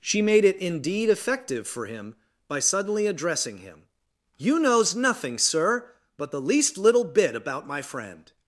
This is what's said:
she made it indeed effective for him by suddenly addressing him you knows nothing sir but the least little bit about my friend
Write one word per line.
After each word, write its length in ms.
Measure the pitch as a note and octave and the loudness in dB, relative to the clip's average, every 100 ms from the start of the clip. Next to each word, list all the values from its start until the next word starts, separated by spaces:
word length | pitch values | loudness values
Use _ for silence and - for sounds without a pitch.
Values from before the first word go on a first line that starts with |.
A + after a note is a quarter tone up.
she 200 | - G#3+ | 0 0
made 220 | G#3+ G#3+ | 6 6
it 140 | G3 F#3+ | 6 2
indeed 520 | F#3 E3 C#3 G3+ A3 | -4 -4 -2 0 2
effective 580 | G3+ - B3+ B3+ B2 G2 | 2 0 -4 -4 -6 -6
for 180 | A#2+ | -10
him 300 | A2 A2+ G#2 - _ _ _ | -10 -10 -14 -18 _ _ _
by 120 | C#3+ | -2
suddenly 480 | - F#3+ G3+ G#3 G#3 | 0 0 -2 -2 -2
addressing 520 | E3 E3+ D3+ B2 G2 | -2 -4 -4 -6 -10
him 240 | F#2+ D#2 _ _ _ _ _ _ | -18 -20 _ _ _ _ _ _
you 220 | E3 E4 | 0 2
knows 360 | C#4+ A#3 A3 | 4 4 2
nothing 420 | G3 B3+ A3+ C3+ A#2 | 0 0 -2 -6 -2
sir 500 | - D#3+ F3 A#3+ A#3+ _ _ - | 0 2 0 -2 -6 _ _ -12
but 160 | C#3+ | -8
the 100 | C#3+ | -4
least 360 | C3+ C#4+ - F#3+ | 0 0 0 4
little 280 | G#3+ A#3+ | 4 4
bit 300 | G3 C#3+ E3+ | 2 2 2
about 320 | A2+ C#3 C3+ C#3 | -2 -6 -8 -8
my 140 | C#3+ | -10
friend 520 | - C3 G#2 E2 D#2 _ | -8 -12 -12 -16 -20 _